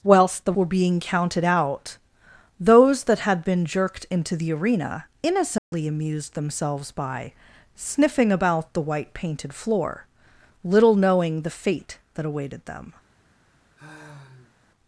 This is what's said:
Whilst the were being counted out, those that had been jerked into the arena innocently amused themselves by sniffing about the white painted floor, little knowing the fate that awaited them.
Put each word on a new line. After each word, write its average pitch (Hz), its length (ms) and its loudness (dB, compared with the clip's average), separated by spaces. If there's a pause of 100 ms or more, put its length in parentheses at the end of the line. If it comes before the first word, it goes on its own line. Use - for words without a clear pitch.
Whilst 190 420 4
the 190 80 0
were 185 120 0
being 180 340 0
counted 175 440 -2
out, 165 540 -2 (640)
those 240 440 8
that 208 160 2
had 185 240 -2
been 180 220 0
jerked 190 420 -4
into 175 280 -4
the 160 160 -4
arena 156 540 -2 (180)
innocently 285 640 -2
amused 151 480 -6
themselves 147 560 -6
by 131 400 -8 (420)
sniffing 277 580 0
about 175 420 -2
the 170 80 -4
white 151 320 -6
painted 147 400 -10
floor, - 520 -6 (580)
little 214 300 6
knowing 180 480 2
the 160 80 -6
fate - 480 -6 (160)
that 156 120 -8
awaited 143 400 -8
them. - 280 -16 (1900)